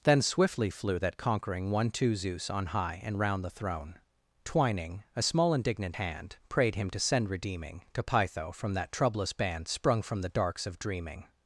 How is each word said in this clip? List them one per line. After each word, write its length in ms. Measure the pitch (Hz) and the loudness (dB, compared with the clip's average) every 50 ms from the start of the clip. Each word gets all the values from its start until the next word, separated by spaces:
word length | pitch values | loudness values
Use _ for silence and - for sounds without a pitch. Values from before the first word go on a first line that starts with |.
| _ | _
Then 200 | 151 147 143 120 | 8 6 6 6
swiftly 480 | - - - 185 185 - - 113 95 | 2 4 4 4 4 4 0 0 0
flew 260 | - - - 101 92 | -2 -2 0 0 0
that 200 | 85 95 90 - | 2 0 0 -2
conquering 520 | - - 127 110 101 - 104 92 90 92 98 | 0 0 2 2 2 0 -2 -4 -2 0 0
one 220 | 104 104 113 117 | 2 2 2 2
To 240 | - - 131 120 110 | 2 2 2 2 2
Zeus 340 | 92 92 95 87 85 - - | 2 -2 -4 -4 -4 -6 -4
on 180 | 101 98 95 | -4 -4 -2
high, 320 | 90 - 104 92 85 82 92 107 | -2 -2 -2 -2 -2 -4 -6 -6
and 160 | 113 104 98 | -4 0 0
round 240 | 104 101 98 95 92 | 0 0 0 -2 -2
the 60 | 85 | -6
throne 500 | - - 104 95 85 78 73 80 85 - _ _ _ _ _ _ _ _ _ | -6 -4 -4 -4 -4 -4 -8 -10 -14 -16 _ _ _ _ _ _ _ _ _
Twining 600 | - - 165 139 120 104 90 82 82 87 101 - _ _ | 0 2 2 2 2 0 -2 -4 -6 -10 -12 -14 _ _
a 60 | 120 | -2
small 340 | 120 - - 165 170 170 | -2 2 4 4 4 4
indignant 440 | 160 131 113 123 113 107 101 90 82 | 4 2 2 0 -2 -2 -4 -6 -4
hand, 420 | - 101 85 78 78 - - - _ _ _ | -4 -4 -4 -4 -6 -10 -12 -16 _ _ _
Prayed 240 | - 147 127 113 101 | 2 2 2 4 2
him 160 | 104 101 92 | 0 -4 -2
to 100 | - 101 | -2 -2
send 300 | - - 143 123 110 95 | 0 2 2 2 2 0
redeeming 540 | 95 90 - 101 92 85 78 - - 87 - - _ | -2 -4 -4 -6 -6 -6 -8 -10 -12 -14 -18 -6 _
To 80 | - | -6
Pytho 500 | 113 - 127 113 98 90 - - 78 85 | -2 2 2 2 2 2 -2 -6 -8 -8
from 220 | 90 - - 101 98 | -8 -4 -4 -2 -2
that 180 | 92 - - | -2 -4 -4
troublous 400 | - - 139 123 107 113 95 - | -2 0 0 2 2 0 -2 -2
band 360 | - - 107 92 85 80 80 - | -2 -2 -2 -2 -2 -6 -6 -6
Sprung 340 | - - - 151 120 110 | -8 0 2 2 2 2
from 180 | - - 113 101 | 0 -2 -4 -2
the 80 | 92 87 | -4 -2
darks 380 | - 107 98 87 - - - | 0 0 0 0 -2 -4 -8
of 120 | 104 87 - | -8 -8 -6
dreaming. 480 | - 104 95 90 85 80 76 92 - - _ _ _ | -6 -6 -4 -4 -6 -8 -10 -12 -16 -18 _ _ _